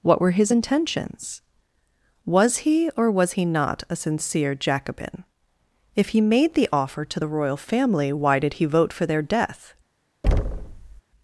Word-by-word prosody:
What 170 0 +5
were 180 +1 +3
his 210 +4 +3
intentions? 270 +7 -1 0.8
Was 210 +7 +4
he 315 +1 +2
or 230 -3 +1
was 180 -3 +2
he 185 - -2
not 155 -5 -1
a 170 - -4
sincere 155 -3 -2
Jacobin? 140 +6 -5 0.7
If 205 -1 +1
he 220 - +3
made 245 +10 +4
the 300 - +2
offer 145 +1 -2
to - - -6
the 155 - -3
royal 145 -2 -2
family, 205 - 0
why 140 -2 +2
did 145 -2 -2
he 170 - 0
vote 160 +1 +2
for 170 - -3
their 155 -1 -1
death? 220 +10 -3
170 Hz, 155 wpm, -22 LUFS, 150-225 Hz, 0.8 s, What